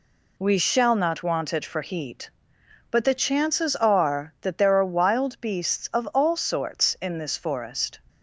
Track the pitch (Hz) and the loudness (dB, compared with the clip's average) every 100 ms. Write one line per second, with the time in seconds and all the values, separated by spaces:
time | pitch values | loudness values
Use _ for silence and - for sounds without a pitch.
0 | _ _ _ _ 196 196 - 262 240 226 | _ _ _ _ 0 2 2 2 4 4
1 | 170 160 175 165 160 156 - 160 - 180 | 0 -2 -2 -2 -2 -4 -4 -6 -6 -8
2 | 131 - - _ _ _ _ - _ 233 | -8 -12 -18 _ _ _ _ -20 _ 0
3 | 247 262 - 277 311 - 320 - 226 196 | 2 0 0 0 0 0 -2 0 4 4
4 | 156 143 151 _ 190 175 196 196 190 175 | 4 0 -6 _ -6 2 4 4 2 2
5 | 180 233 269 - 226 185 165 - - 240 | 2 2 -2 -4 -4 -4 -4 -6 -4 -4
6 | 240 262 311 339 - 156 127 - - - | 0 2 2 0 -2 -2 -4 -2 -2 -2
7 | 185 165 156 - 165 131 117 127 - - | -6 -4 -6 -6 -4 -4 -6 -6 -8 -8
8 | _ _ | _ _